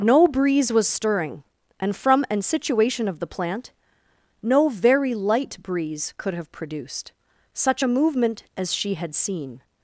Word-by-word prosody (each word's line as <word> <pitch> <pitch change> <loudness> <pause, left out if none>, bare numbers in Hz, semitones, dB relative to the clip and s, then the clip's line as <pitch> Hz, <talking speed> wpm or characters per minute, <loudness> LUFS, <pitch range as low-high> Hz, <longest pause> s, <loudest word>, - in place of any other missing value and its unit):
No 280 +10 +8
breeze 275 -3 +2
was 225 -3 +4
stirring, 185 -10 -1 0.4
and 195 +1 -2
from 265 +5 +4
an 210 -1 -1
situation 235 -3 +1
of 180 -6 -5
the 170 - -5
plant, 185 +6 -6 0.7
no 275 +7 +4
very 255 - +3
light 220 +5 -1
breeze 155 -5 -4
could 195 - -4
have 170 -2 -9
produced, 155 -2 -9 0.4
such 265 0 +1
a 265 - +2
movement 250 -4 +1
as 185 -2 -3
she 200 -1 -1
had 165 -3 -7
seen. 145 -10 -3
220 Hz, 155 wpm, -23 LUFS, 175-265 Hz, 0.7 s, No